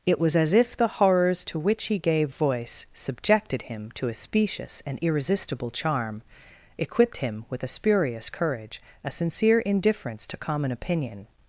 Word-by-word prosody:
It 180 - +2
was 165 0 +3
as 160 +3 +3
if 240 +2 +3
the 235 - +2
horrors 180 -4 +2
to 160 - -4
which 205 +7 0
he 210 -2 -1
gave 160 -3 0
voice 135 -4 0
subjected 205 - 0
him 110 -2 -11
to 130 - -4
a 115 - -4
specious 215 - 0
and 140 -2 -7
irresistible 150 -5 +3
charm, 115 -9 -3 0.5
equipped 235 +1 +1
him 110 -4 -6
with 125 -1 -9
a - - -4
spurious 140 - +1
courage, 130 -10 -6 0.2
a 140 - -6
sincere 220 - +3
indifference 195 - -1
to - - -6
common 150 -4 -4
opinion. 120 - -6
155 Hz, 160 wpm, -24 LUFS, 125-195 Hz, 0.5 s, was